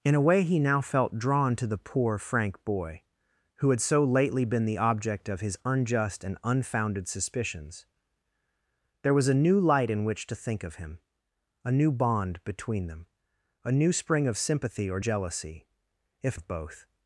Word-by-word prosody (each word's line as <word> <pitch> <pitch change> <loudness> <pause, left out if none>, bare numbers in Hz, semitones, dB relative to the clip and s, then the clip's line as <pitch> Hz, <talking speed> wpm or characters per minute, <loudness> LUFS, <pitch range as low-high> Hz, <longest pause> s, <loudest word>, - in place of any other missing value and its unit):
In 145 0 +4
a 145 - +4
way 175 +6 +6
he 175 -1 +2
now 140 -1 +3
felt 125 -4 0
drawn 135 0 +2
to 125 - -3
the 110 -1 -3
poor, 115 +2 -1
frank 105 -2 -2
boy 90 -7 -5 0.5
who 140 - +1
had 125 -4 +3
so 145 +5 +4
lately 130 -1 +3
been 115 -1 0
the 110 0 -2
object 110 -1 0
of 95 -2 -5
his 105 -3 -4
unjust 120 -8 -1
and 95 +1 -6
unfounded 110 -5 -1
suspicions. 90 - -5 1.2
There 140 - +4
was 140 -1 +4
a 140 - +5
new 170 +8 +5
light 140 - +4
in 105 -1 -1
which 110 -1 -3
to 120 - -6
think 110 -1 -6
of 85 -3 -10
him, 85 0 -13 0.6
a 125 - -3
new 150 +4 +4
bond 115 - 0
between 100 0 -5
them, 80 +1 -14 0.6
a 120 - -3
new 155 +7 +4
spring 155 -4 +1
of 120 - -1
sympathy 120 -4 -2
or 95 0 -3
jealousy, 95 -7 -4 0.6
if 130 -9 -3
of 85 -2 -15
both. 80 -4 -9
115 Hz, 180 wpm, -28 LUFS, 100-135 Hz, 1.2 s, way